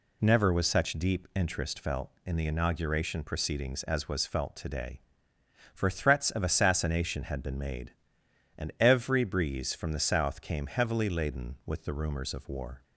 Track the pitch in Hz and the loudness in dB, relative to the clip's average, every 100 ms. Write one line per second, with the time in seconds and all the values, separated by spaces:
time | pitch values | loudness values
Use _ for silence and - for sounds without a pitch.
0 | _ _ 110 113 101 87 85 - 82 85 | _ _ 6 6 6 4 4 2 0 0
1 | 90 92 - 98 85 - 69 - - 65 | 0 0 -2 -2 -2 -2 -6 -6 -4 -4
2 | 60 _ - 85 78 78 85 82 78 78 | -6 _ -4 -2 0 0 0 0 0 0
3 | 78 85 76 73 - 73 67 67 - 78 | -2 -6 -6 -4 -4 -4 -4 -6 -2 -4
4 | - 71 - 80 71 - 71 67 62 62 | -2 -4 -2 -4 -4 -8 -6 -6 -6 -12
5 | _ _ _ _ _ _ - - 95 - | _ _ _ _ _ _ -20 -2 -2 2
6 | 139 143 - 110 90 - 98 90 85 82 | 4 4 2 -2 0 4 4 4 2 0
7 | 80 71 67 71 67 67 69 62 62 _ | 0 -4 -4 -4 -4 -4 -4 -6 -10 _
8 | _ _ _ _ _ - - - 117 127 | _ _ _ _ _ -8 -8 4 6 6
9 | 120 131 110 92 78 67 65 - 82 76 | 4 0 2 0 0 -2 -6 -4 -4 -2
10 | - 85 71 - - 78 71 - 120 113 | 2 2 2 -2 -6 -4 -2 -2 0 0
11 | 107 85 76 65 60 65 - 80 - 71 | 0 0 -2 -2 -8 -10 -6 -6 -4 -4
12 | 78 71 65 64 - 67 60 62 _ | -2 -4 -6 -8 -8 -8 -8 -12 _